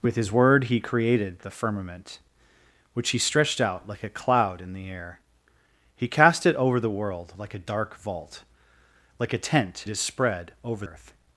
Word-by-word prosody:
With 120 -1 0
His 115 -4 -2
word 130 +3 +6
He 120 -1 +1
created 115 -6 0
the 100 - -13
firmament, 95 -5 -7 0.7
which 120 0 -1
He 125 - 0
stretched 150 +3 +2
out 90 -6 -2
like 105 +1 -13
a 110 - -7
cloud 105 -5 +1
in 90 0 -13
the 95 0 -12
air; 90 -2 -13 0.8
He 125 - -4
cast 160 +8 +6
it 175 - +5
over 130 -1 +2
the 115 -1 -2
world 95 -5 -7
like 105 0 -13
a 105 - -10
dark 90 - -6
vault, - - -10 0.8
like - - -3
a - - +1
tent 90 +2 -1
is 105 - -5
spread 85 -1 -2
over 115 -4 -7
earth. 80 -6 -15
105 Hz, 180 wpm, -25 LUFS, 95-120 Hz, 0.8 s, word